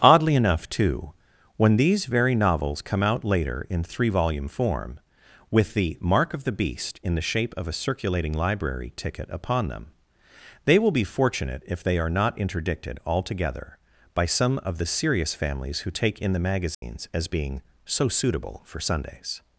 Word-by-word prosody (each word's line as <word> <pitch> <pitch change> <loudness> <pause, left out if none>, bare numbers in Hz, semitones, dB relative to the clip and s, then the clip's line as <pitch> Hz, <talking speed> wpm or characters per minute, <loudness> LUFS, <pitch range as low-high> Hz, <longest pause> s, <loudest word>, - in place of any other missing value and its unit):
Oddly 160 -1 +10
enough, 95 - +3
too, - - -1 0.5
when 110 -1 +6
these 185 - +4
very 125 0 +3
novels 80 -10 +2
come 100 -1 -1
out 105 +4 +2
later 85 - -1
in 85 -2 -1
three 115 +8 0
volume 80 -8 0
form, - - -3 0.5
with 110 -2 +3
the 90 -7 +1
"mark 100 - +3
of 150 -5 -6
the 130 - -1
beast" 100 - -4
in 90 - -1
the 85 +1 -1
shape 115 +1 0
of 90 -2 -6
a 80 - -5
circulating 90 - -2
library 80 - -2
ticket - - -7
upon 125 -4 -2
them, - - -10 0.7
they 155 +7 +8
will 220 0 +4
be 125 - +2
fortunate 100 - -1
if 90 0 -6
they 90 -2 +1
are 80 0 0
not 100 +7 +1
interdicted 95 -5 -4
altogether 85 -5 -3 0.4
by 85 - +3
some 125 +9 +3
of 95 -3 -5
the 85 - -2
serious - - +1
families 70 -2 -4
who - - -6
take 110 -2 0
in 100 -2 0
the 90 0 0
magazines 85 -11 -5
as 85 +1 -2
being 70 -6 -4 0.2
"so - - +1
suitable - - -1
for - - -12
Sundays." - - -4
95 Hz, 175 wpm, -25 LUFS, 80-115 Hz, 0.7 s, Oddly